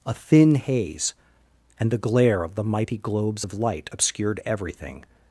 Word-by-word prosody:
A 115 - -5
thin 155 +2 +6
haze 130 -6 -2 0.7
and 115 - 0
the 120 - +1
glare 115 -3 +2
of 85 +4 -10
the 110 - -3
mighty 110 +2 -3
globes 105 -1 -4
of 100 0 -9
light 110 -10 -3
obscured 105 0 0
everything. 90 -5 -8
110 Hz, 160 wpm, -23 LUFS, 105-120 Hz, 0.7 s, thin